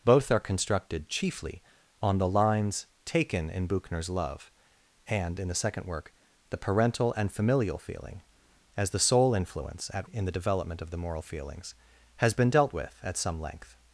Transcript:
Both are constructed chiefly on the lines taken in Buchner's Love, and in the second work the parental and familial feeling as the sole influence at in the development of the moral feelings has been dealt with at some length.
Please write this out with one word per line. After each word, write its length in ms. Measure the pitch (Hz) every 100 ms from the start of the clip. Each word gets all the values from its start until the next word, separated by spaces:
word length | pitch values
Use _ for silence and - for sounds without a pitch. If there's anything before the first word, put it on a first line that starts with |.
Both 280 | 120 135 -
are 80 | 110
constructed 680 | - 95 - 98 - 82 76
chiefly 520 | - 190 - 80 85 _ _ _ _
on 160 | 104 95
the 100 | 92
lines 600 | 101 107 107 104 - - _
taken 440 | - 165 156 95 80
in 180 | 92 90
Buchner's 420 | 95 - 85 85
Love, 420 | 92 76 69 - _ _ _ _ _ -
and 320 | 107 87 87
in 80 | 90
the 80 |
second 300 | 87 110 -
work 280 | 92 80 - _ _ _ _
the 80 | -
parental 560 | - 98 117 - 117
and 180 | 107 101
familial 460 | - 107 135 101 76
feeling 460 | - 85 - 92 - _ _ _ _
as 140 | - 101
the 100 | 98
sole 340 | - 127 131
influence 560 | 107 90 78 67 - -
at 160 | 98 -
in 140 | 117 92
the 60 |
development 500 | 90 95 95 82 85
of 80 | 80
the 80 | 85
moral 240 | 87 80
feelings 540 | - 76 69 80 - - _ _ _ -
has 160 | 117
been 160 | 110 123
dealt 240 | 151 143
with 260 | 82 - -
at 140 | 90 90
some 220 | 95 80
length. 360 | 78 - - - _